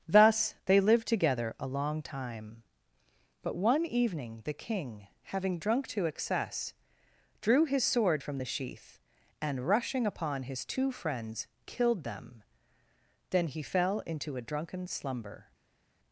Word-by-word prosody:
Thus 215 +5 +8
they 195 +1 +7
lived 225 +3 +5
together 135 - +2
a 135 - -4
long 145 +3 -2
time; 115 -6 -8 0.8
but - - -3
one 240 - +3
evening 165 - -1
the 150 - -2
king, 135 - -6 0.2
having 190 -2 -2
drunk 230 - +1
to 195 -6 0
excess, 155 - -2 0.7
drew 260 +9 +5
his 275 -4 +1
sword 180 - +3
from 140 -1 -5
the 130 - -3
sheath, 130 - -6 0.4
and, 135 -4 -2
rushing 235 - +2
upon 150 -9 -2
his 130 -2 -5
two 265 0 0
friends, 120 - -4 0.2
killed 235 -8 +1
them; 115 -4 -9 0.9
then 175 -2 +2
he 155 +1 -6
fell 185 +6 +1
into 150 -4 -4
a 125 - -4
drunken 160 +8 -5
slumber. 125 - -6
160 Hz, 140 wpm, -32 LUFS, 130-215 Hz, 0.9 s, Thus